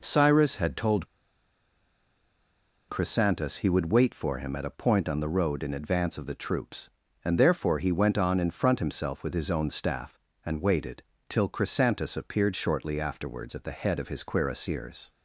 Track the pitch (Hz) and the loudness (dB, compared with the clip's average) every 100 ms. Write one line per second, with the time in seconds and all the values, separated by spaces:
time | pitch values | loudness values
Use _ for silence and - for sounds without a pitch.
0 | - 147 147 151 151 - 82 - 110 104 | 0 4 6 6 4 2 -2 2 2 2
1 | - _ _ _ _ _ _ _ _ _ | 0 _ _ _ _ _ _ _ _ _
2 | _ _ _ _ _ _ _ _ _ - | _ _ _ _ _ _ _ _ _ -2
3 | 85 - 104 87 73 - 98 90 82 113 | 0 2 2 2 -2 0 2 2 4 4
4 | 127 - 76 65 69 69 71 - 123 104 | 4 0 -4 -4 -4 -4 -6 -2 2 2
5 | 78 76 76 90 85 73 71 71 73 90 | 2 -2 0 0 0 -2 -4 -6 -2 0
6 | 87 - 69 69 - 82 55 - - _ | 0 -4 -8 -8 -4 -4 -4 -16 -16 _
7 | _ _ 87 85 143 180 95 76 90 87 | _ _ -2 4 4 4 0 2 0 2
8 | 104 104 90 92 87 - - 175 78 - | 2 2 2 2 0 2 0 2 -2 -2
9 | 71 69 80 85 80 82 76 - 90 65 | -6 -4 -4 -2 -2 0 -2 -2 -4 -4
10 | 64 _ _ _ - 78 92 85 64 60 | -8 _ _ _ -6 -2 0 0 -2 -12
11 | _ _ _ 117 98 - 98 - 127 107 | _ _ _ 0 0 0 -2 2 2 2
12 | 78 - - 107 101 95 - 73 76 76 | -4 -6 -4 0 0 0 -2 -2 -2 -2
13 | 76 - 71 60 57 73 - 71 104 78 | -4 -6 -8 -8 -10 -10 -10 -4 -2 -2
14 | 69 71 - 95 71 62 - 73 60 - | -4 -8 -2 0 0 -2 -4 -6 -6 -16
15 | - _ | -20 _